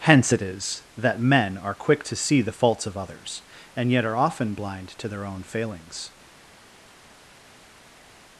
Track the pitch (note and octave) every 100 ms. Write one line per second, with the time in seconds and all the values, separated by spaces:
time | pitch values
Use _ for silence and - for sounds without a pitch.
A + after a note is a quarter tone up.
0 | - C#3+ A#2+ A#2 G2 F#2+ - - - -
1 | A#2 G#2 B2 C3+ G2+ F#2+ G2+ G2 - D3
2 | - A2 - C#3+ G#2+ - A#2+ A2 A2 F#2+
3 | F#2 E2 - - - - - - B2 B2
4 | A2 A2+ D#3 - A2+ G2+ G2+ F#2+ F#2 -
5 | A2+ G2+ G2+ F#2+ F2 A2+ A2+ F2 E2 -
6 | - - - - - - - - - -
7 | - - - - - - - - - -
8 | - - -